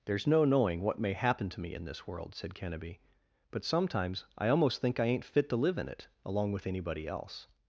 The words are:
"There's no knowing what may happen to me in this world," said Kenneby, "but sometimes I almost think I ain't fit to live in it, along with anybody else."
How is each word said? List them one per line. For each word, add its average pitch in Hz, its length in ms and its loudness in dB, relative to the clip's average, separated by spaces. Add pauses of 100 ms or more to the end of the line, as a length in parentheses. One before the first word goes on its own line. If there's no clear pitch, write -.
"There's 104 200 0
no 156 200 6
knowing 113 360 4
what 101 180 0
may 101 140 0
happen 113 360 0
to - 120 -8
me 85 120 -6
in 85 120 -8
this - 220 -10
world," 85 280 -8
said 85 200 -10
Kenneby, 85 460 -8 (500)
"but - 140 -6
sometimes 107 600 0 (140)
I 104 100 2
almost 143 320 4
think 123 180 0
I 117 80 2
ain't 120 180 0
fit 143 260 0
to 123 60 0
live 160 220 0
in 69 100 -4
it, - 200 -12 (160)
along 101 280 0
with 98 140 -4
anybody 85 400 -4
else." - 420 -10 (200)